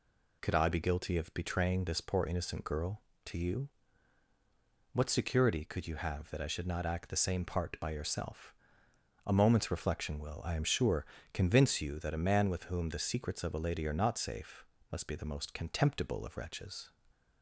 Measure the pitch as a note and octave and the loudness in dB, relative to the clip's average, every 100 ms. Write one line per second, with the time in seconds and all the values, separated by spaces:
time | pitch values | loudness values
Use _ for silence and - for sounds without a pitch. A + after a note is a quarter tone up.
0 | _ _ _ _ - E2+ D#2+ E2 F2+ F2 | _ _ _ _ 2 4 4 4 2 2
1 | - F2 D#2 - - - F2+ F#2 F2+ E2 | 2 0 0 -4 -2 2 2 2 0 -2
2 | - F#2+ - F2 - - - D2+ F2 G#2+ | 0 0 2 -2 -2 -6 -2 -2 -2 -6
3 | _ _ - E2+ F2 G#2 C#3 _ _ _ | _ _ -8 -2 -2 -2 -6 _ _ _
4 | _ _ _ _ _ _ _ _ _ B2 | _ _ _ _ _ _ _ _ _ 0
5 | B2+ - - B2+ B2+ E2+ D#2 F#2 E2 D#2 | 2 2 2 4 4 2 -4 -6 -4 -4
6 | E2 D2 D2+ D2+ D2 - F2 F2 E2+ E2+ | -4 -4 -6 -6 -4 -4 -2 -2 -2 -4
7 | - F2+ - F#2 F2 F#2 E2+ - D#2+ D2+ | -4 -4 0 -2 0 -2 -2 -4 -4 -4
8 | D2+ - - - - _ _ _ _ _ | -4 -4 -6 -10 -20 _ _ _ _ _
9 | _ _ - G2 G#2+ A#2 - F2 - E2+ | _ _ 2 6 8 6 4 0 0 -2
10 | - D2+ D2+ D2+ E2+ D#2+ - - A#2+ D#2 | -4 -6 -6 -8 -4 -2 0 2 4 2
11 | - - - - F2+ B2 C#3 - D2+ D2+ | -2 -20 -10 0 6 6 6 2 -4 -4
12 | D2+ D#2 F2 G#2 G2+ F2 - F2+ E2 D#2+ | -4 0 4 4 4 0 -2 -2 -2 -4
13 | - B2 - - E2+ D#2+ E2+ E2+ D2+ D2+ | -4 -4 -4 -4 -4 -2 -2 -2 -2 2
14 | A2+ - - A1 - - - _ _ D#2+ | 0 0 -6 -8 -10 -18 -20 _ _ -8
15 | - D2+ D2+ C#2+ - - E2 - D3 - | -6 -6 -4 -6 -8 -6 -6 2 2 2
16 | - A1 - - - - - - - _ | -4 -4 -6 -8 -8 -10 -12 -12 -14 _
17 | _ _ _ _ | _ _ _ _